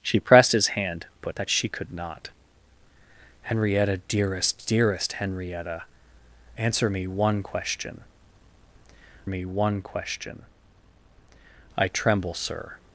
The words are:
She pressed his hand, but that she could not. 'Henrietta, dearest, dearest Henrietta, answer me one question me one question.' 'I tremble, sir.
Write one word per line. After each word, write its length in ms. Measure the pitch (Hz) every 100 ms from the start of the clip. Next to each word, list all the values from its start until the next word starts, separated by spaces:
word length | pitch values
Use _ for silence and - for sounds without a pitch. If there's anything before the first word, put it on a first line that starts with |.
She 180 | - 107
pressed 320 | - 127 -
his 160 | 110 -
hand, 380 | - 95 85 - _
but 140 | - -
that 140 | 98
she 180 | - 110
could 240 | - -
not. 380 | 85 85 78 - - _ _ _ _ - _ - - - -
'Henrietta, 560 | - 113 107 101 101 95 -
dearest, 580 | 104 98 92 - - -
dearest 480 | 110 113 90 -
Henrietta, 680 | - 101 92 90 87 85 82 - - - - - - - -
answer 340 | 113 - 113
me 160 | 98 92
one 360 | 95 107 104
question 600 | 98 98 - - - - - _ - - - - - - - - - - -
me 160 | 92
one 360 | 92 95 104 101
question.' 600 | 98 - - - - - - _ - - - _ - - - - - - - -
'I 120 | 95
tremble, 460 | - 117 104 90
sir. 380 | - - 82 - - -